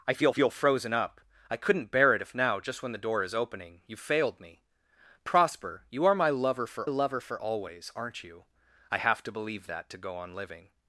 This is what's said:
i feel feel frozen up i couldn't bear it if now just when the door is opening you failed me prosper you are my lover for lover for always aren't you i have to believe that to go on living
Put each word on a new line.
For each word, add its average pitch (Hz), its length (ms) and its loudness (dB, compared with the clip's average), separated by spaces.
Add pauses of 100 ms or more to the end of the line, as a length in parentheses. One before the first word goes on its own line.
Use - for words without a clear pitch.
i 131 60 0
feel 127 200 4
feel 123 220 4
frozen 123 440 2
up 110 260 -2 (300)
i 117 60 -2
couldn't 175 360 0
bear 131 220 8
it 101 80 0
if - 120 -12
now 120 260 2
just 127 220 -8
when 123 100 -6
the 110 60 -8
door 110 260 0
is 92 100 -6
opening 95 540 -6
you 110 80 -12
failed 147 440 -2
me 85 220 -20 (640)
prosper 156 640 2
you 135 160 -2
are 196 80 6
my 170 160 2
lover 127 360 0
for - 220 -8
lover 135 340 0
for - 200 -10
always 95 560 -6
aren't 117 280 -8
you 85 220 -20 (460)
i 101 60 0
have 113 260 2
to 113 80 -6
believe 107 360 -8
that 82 220 -10
to 95 80 -14
go 92 180 -8
on 87 180 -10
living 90 360 -12 (180)